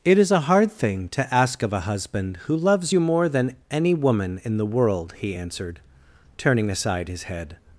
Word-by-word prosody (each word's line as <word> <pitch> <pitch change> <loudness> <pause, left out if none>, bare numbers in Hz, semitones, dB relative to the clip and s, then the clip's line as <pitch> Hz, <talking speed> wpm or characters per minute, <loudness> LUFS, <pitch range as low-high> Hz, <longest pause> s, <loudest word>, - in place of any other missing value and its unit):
"It 185 +3 +6
is 205 -1 +5
a 175 -7 +3
hard 200 +4 +5
thing 100 - -3
to 135 +6 -3
ask 125 0 +2
of 115 -3 -2
a 100 - -1
husband 95 -1 -5
who 155 - 0
loves 185 0 +2
you 185 -2 +4
more 165 +1 +2
than 130 -4 -1
any 160 +4 +2
woman 110 - 0
in 110 -2 -3
the 105 - -1
world," 105 -7 0
he 105 -2 -5
answered 90 -1 -9 0.6
turning 115 -7 +2
aside 90 -2 -2
his 90 -1 -9
head. 85 -4 -10
115 Hz, 200 wpm, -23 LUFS, -, 0.6 s, It